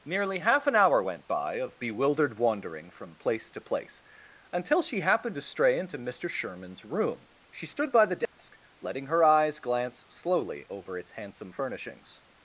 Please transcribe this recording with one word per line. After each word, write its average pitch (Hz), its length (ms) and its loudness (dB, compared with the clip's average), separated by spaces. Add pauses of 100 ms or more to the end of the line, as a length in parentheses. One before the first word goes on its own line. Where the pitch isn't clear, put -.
Nearly 190 360 -2
half 240 260 2
an 262 100 2
hour 156 280 6
went 90 260 -4
by 80 280 -2
of 123 220 -6
bewildered 127 640 2
wandering 90 500 0
from 85 280 -16
place 113 340 -2
to - 100 -10
place, - 400 -4 (520)
until 185 280 2
she 240 200 -2
happened 202 340 0
to 143 60 -6
stray 131 360 4
into 175 220 -4
Mister 123 300 -6
Sherman's 92 560 -8
room. 135 440 -2 (220)
She - 160 -10
stood 294 240 -4
by 220 160 8
the 180 80 -2
desk, - 420 -8 (240)
letting 123 260 -6
her 165 180 4
eyes 156 340 6
glance 123 500 -4
slowly 101 600 -2
over 95 260 -8
its 90 160 -10
handsome 101 400 -12
furnishings. - 760 -8 (220)